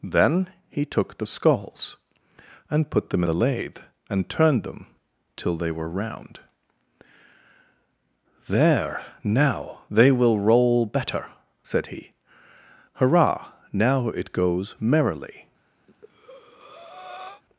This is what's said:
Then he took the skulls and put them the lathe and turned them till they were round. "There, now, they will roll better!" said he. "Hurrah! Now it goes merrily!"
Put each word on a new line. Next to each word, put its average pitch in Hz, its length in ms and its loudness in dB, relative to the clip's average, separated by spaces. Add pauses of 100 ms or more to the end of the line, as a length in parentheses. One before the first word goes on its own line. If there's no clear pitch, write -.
Then 110 460 2 (180)
he - 160 -4
took - 360 -2
the 110 80 -4
skulls - 680 -2 (720)
and 156 200 0
put - 220 -2
them 90 140 0
the 85 80 0
lathe 104 440 -2 (320)
and 98 180 -2
turned 156 360 2
them - 240 -12 (480)
till 87 200 -2
they 82 140 -4
were 80 200 -6
round. 98 500 -10 (2000)
"There, 113 540 2 (200)
now, 107 680 -2
they 117 200 6
will 120 280 4
roll 120 480 4
better!" - 420 -6 (320)
said - 260 -2
he. - 260 -14 (800)
"Hurrah! 131 580 2 (200)
Now 120 380 0
it 92 220 -6
goes 90 480 -2
merrily!" 110 680 -2 (2000)